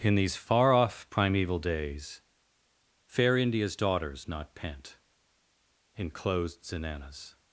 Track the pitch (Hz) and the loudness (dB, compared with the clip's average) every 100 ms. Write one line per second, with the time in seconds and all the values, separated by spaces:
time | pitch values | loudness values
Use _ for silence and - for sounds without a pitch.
0 | 107 101 95 - - 117 135 123 117 - | 4 4 2 -4 0 4 6 6 4 -2
1 | - - 98 98 90 87 87 80 76 73 | -4 2 2 2 0 -2 -2 -2 -4 -8
2 | 71 - _ _ _ _ _ _ _ _ | -12 -18 _ _ _ _ _ _ _ _
3 | _ - 123 127 123 110 104 - 101 92 | _ 2 2 4 2 0 -2 0 0 0
4 | 78 69 - 80 76 - 85 71 - - | -2 -8 -8 -8 -10 -10 -10 -10 -16 -20
5 | _ _ _ _ _ _ _ _ _ - | _ _ _ _ _ _ _ _ _ -8
6 | 85 - 101 90 85 - - 87 80 73 | -8 -4 0 0 -2 -6 -10 -8 -6 -8
7 | 69 69 - _ _ | -12 -18 -20 _ _